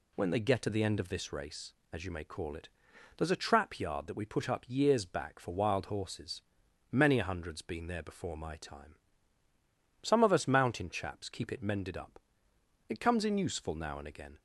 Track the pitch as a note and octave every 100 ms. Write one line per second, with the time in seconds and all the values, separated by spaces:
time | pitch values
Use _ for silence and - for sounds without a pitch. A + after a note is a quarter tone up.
0 | _ - F#2+ G2 G#2+ B2 - G#2+ G#2+ G#2
1 | F#2+ F2+ - D2 D2 - - _ _ E2
2 | F#2 E2 D2+ - D#2 D#2 - _ _ -
3 | - - E3 F3+ - A3+ G3 - F2+ C#2+
4 | D#2 G#2 G#2+ - C3 A2+ - B2+ C#3+ C3
5 | F2+ E2 D2 - - F2+ G#2 G2 - G2+
6 | F#2 - - - _ _ _ _ _ A#2+
7 | D3 B2+ F#2 F2+ E2+ D#2 - E2+ E2+ F2
8 | - - F2 D#2+ D#2+ D2+ - C#2+ D2 D#2+
9 | _ _ _ _ _ _ _ _ _ _
10 | - A3 A3+ E3+ - C3+ B2+ - F2 -
11 | D2+ - - - A2+ G#2+ G2+ G2+ F#2 E2+
12 | - - _ _ _ _ _ _ _ A3
13 | A#3+ A#3 G#3+ G3+ D#3+ - - D#2+ D#2 C#2+
14 | D2 - D2 C#2+